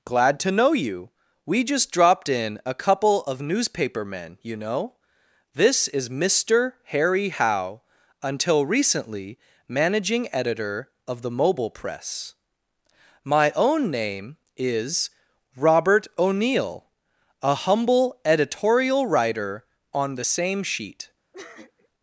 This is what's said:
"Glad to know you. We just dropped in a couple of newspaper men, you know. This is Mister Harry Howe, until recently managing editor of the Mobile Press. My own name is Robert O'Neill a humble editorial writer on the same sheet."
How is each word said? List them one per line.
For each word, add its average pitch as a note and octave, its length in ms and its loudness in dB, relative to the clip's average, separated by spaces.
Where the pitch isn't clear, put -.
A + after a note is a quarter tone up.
"Glad B2+ 360 2
to F#3+ 100 0
know A#3+ 220 4
you. G#2+ 380 -4
We G#3+ 180 0
just C4+ 280 -2
dropped F3 360 4
in A2+ 380 -2
a C3 80 -4
couple G3+ 500 2
of C3 180 -6
newspaper D3+ 640 -4
men, F#2 380 -12
you A2+ 160 -10
know. A#2+ 380 -6
This A3 340 4
is C3 220 -4
Mister A3 760 0
Harry F#3 420 0
Howe, G#2 540 0
until C#3+ 420 2
recently A#2 760 -2
managing G3 680 -2
editor A2+ 560 -4
of B2 160 -8
the B2 80 -4
Mobile C3 400 0
Press. - 640 -10
My D3 260 4
own B3+ 380 2
name A2 480 -4
is B2+ 540 -2
Robert D#3+ 540 4
O'Neill F#3+ 680 0
a C#3 120 2
humble A#3+ 720 2
editorial A#3+ 800 2
writer A2+ 600 -2
on C#3 220 -2
the B2 100 -6
same F#3 400 -2
sheet." - 480 -8